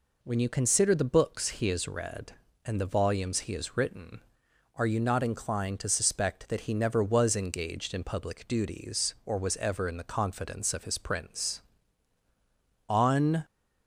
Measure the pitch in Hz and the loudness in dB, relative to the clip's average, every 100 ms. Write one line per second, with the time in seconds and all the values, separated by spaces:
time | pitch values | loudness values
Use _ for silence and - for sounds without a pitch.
0 | _ _ - 120 123 - 123 - 196 170 | _ _ -2 0 0 2 2 4 4 4
1 | 127 160 - - - - 107 87 - 92 | 6 4 4 -2 -6 -2 0 0 -4 -6
2 | 87 - - - _ _ - 104 95 104 | -8 -10 -14 -20 _ _ -4 -2 0 4
3 | 101 101 92 87 - 87 - - 139 - | 4 2 0 -4 -4 -6 -4 -2 -2 -4
4 | 82 - - _ _ _ _ - 117 110 | -16 -16 -20 _ _ _ _ -2 0 2
5 | 120 123 123 110 - 104 98 101 104 - | 2 2 2 -2 -2 -2 -2 -4 -2 2
6 | - - 98 - - 113 - 107 113 113 | 2 2 -2 -2 -6 -4 -2 0 2 2
7 | 98 117 117 104 92 87 82 87 - 92 | 4 4 4 2 -2 -4 -6 -6 -6 -6
8 | - 95 90 - - 117 95 92 - - | -4 -6 -6 -10 -2 -2 -2 -6 -6 -4
9 | - - - 101 95 - 110 95 90 85 | -4 -6 -6 -2 -2 0 -2 -2 -4 -4
10 | - - 101 - - - - - - - | -6 -2 -2 -2 -8 -4 -4 -4 -6 -8
11 | - 87 - - - - _ _ _ _ | -4 -4 -4 -6 -6 -6 _ _ _ _
12 | _ _ _ _ _ _ _ _ - 107 | _ _ _ _ _ _ _ _ 0 4
13 | 123 139 151 160 - _ _ _ | 6 6 4 2 -4 _ _ _